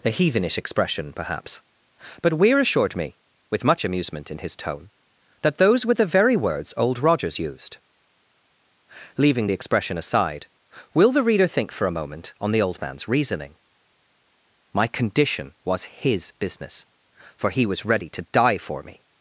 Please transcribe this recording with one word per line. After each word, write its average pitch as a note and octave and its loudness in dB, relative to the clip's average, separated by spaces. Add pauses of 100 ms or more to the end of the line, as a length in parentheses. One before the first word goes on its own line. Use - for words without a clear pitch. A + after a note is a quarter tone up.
A A#2+ 0
heathenish A#2 0
expression, E2 -2
perhaps; - -8 (600)
but E3+ 2
Weir G#3 4
assured C#3 2
me, D#2+ -4 (360)
with G#2+ -4
much D3 2
amusement F2 -6
in D#2 -8
his - -8
tone, D#2 -8 (540)
that D#3 0
those A3 4
were A#3 2
the A3 2
very G#3 4
words E2 -2
Old A#2+ 2
Rogers C3+ 0
used. D2 -8 (1400)
Leaving C3 4
the G2+ 2
expression G2 0
aside, E2 -2 (460)
will G#3 6
the C#4 2
reader G#3+ 4
think B2 -2
for - -2
a F2 0
moment D#2 -8
on G#2+ 0
the A2 4
old F#2 -2
man's C2+ -8
reasoning? F#2 -2 (1160)
My G#2 2
condition A2+ -2 (140)
WAS - -4
his G#2+ 0
business; - -8 (500)
for - -2
he A#2+ 2
was F#2+ -4
ready G2+ -2
to - -10
die A#2 4
for C#2 -10
me! - -20 (200)